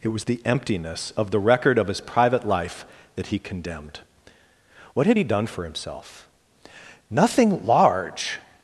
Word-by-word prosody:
It 115 Hz, -, -3 dB
was 110 Hz, -1 st, -5 dB
the 120 Hz, 0 st, -3 dB
emptiness 110 Hz, -10 st, -3 dB
of 110 Hz, -3 st, -2 dB
the 110 Hz, -, +1 dB
record 125 Hz, +4 st, +4 dB
of 100 Hz, -, +2 dB
his 100 Hz, -, -5 dB
private 120 Hz, -2 st, +1 dB
life 90 Hz, -3 st, -3 dB, 0.3 s
that -, -, -8 dB
he 105 Hz, -, -3 dB
condemned. 85 Hz, -7 st, -11 dB, 0.9 s
What -, -, +1 dB
had 235 Hz, -1 st, +5 dB
he 205 Hz, -, +4 dB
done 105 Hz, -, -1 dB
for 90 Hz, -6 st, -9 dB
himself? 80 Hz, -, -12 dB, 0.8 s
Nothing 225 Hz, -3 st, +3 dB
large! -, -, +2 dB
110 Hz, 155 wpm, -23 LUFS, 90-125 Hz, 0.9 s, had